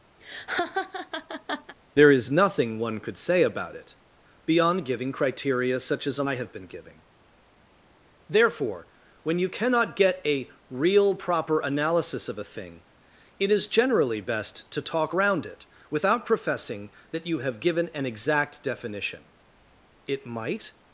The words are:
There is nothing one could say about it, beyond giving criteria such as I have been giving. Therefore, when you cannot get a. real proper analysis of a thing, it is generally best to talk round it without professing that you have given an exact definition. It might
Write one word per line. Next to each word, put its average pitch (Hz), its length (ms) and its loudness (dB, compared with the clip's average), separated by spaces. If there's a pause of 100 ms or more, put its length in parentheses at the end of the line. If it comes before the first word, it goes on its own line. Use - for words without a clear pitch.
(1900)
There 147 160 10
is 123 220 4
nothing 147 460 2
one 110 220 -4
could 104 180 -8
say 175 240 4
about 95 340 0
it, - 200 -18 (500)
beyond 165 380 2
giving 127 280 -4
criteria 127 640 0
such 131 280 -2
as 139 120 -2
I 139 180 -2
have 120 160 -8
been 95 140 -14
giving. 82 360 -18 (1300)
Therefore, 147 580 2 (340)
when 170 160 0
you 180 100 0
cannot 226 480 0
get 190 300 4
a. 139 220 -2 (220)
real 190 440 4
proper 160 460 0
analysis 147 680 0
of 101 80 -8
a 104 120 -10
thing, 85 320 -14 (560)
it 196 140 2
is 208 140 2
generally 165 560 2
best 107 500 -4
to 151 80 -2
talk 156 340 -2
round 190 320 0
it - 220 -14 (240)
without 190 380 0
professing 113 640 -2 (180)
that 165 160 -6
you 160 140 -2
have 120 200 -4
given 170 320 0
an 139 140 -4
exact 143 560 0
definition. 104 600 -6 (840)
It 139 220 -6
might 117 460 -8 (200)